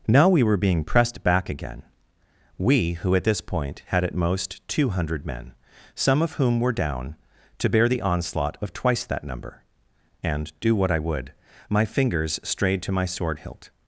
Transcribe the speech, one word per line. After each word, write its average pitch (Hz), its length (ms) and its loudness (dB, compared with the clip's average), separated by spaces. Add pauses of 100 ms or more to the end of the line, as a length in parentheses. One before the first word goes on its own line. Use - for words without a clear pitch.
Now 143 200 6
we 185 140 4
were 107 160 4
being 90 260 2
pressed - 400 0
back 90 240 2
again, 60 360 -8 (720)
we 92 360 2
who 90 200 0
at 92 100 2
this 107 160 2
point 73 480 -6
had 90 160 0
at - 120 -4
most 87 520 -2
two 143 220 0
hundred 82 380 -2
men, 60 260 -8 (400)
some 139 300 0
of 165 100 -4
whom 120 260 0
were 120 140 0
down, 73 420 -4 (440)
to 117 100 0
bear 110 180 4
the 120 140 0
onslaught 87 600 -2
of 101 120 -6
twice 123 320 -2
that - 180 -6
number, 60 400 -10 (600)
and, 78 360 -2
do 113 160 2
what 95 160 2
I 82 80 2
would, 76 340 -4 (360)
my 104 160 2
fingers 87 580 0
strayed 95 400 0
to 98 100 -4
my 92 120 0
sword 82 360 -4
hilt. - 300 -14 (160)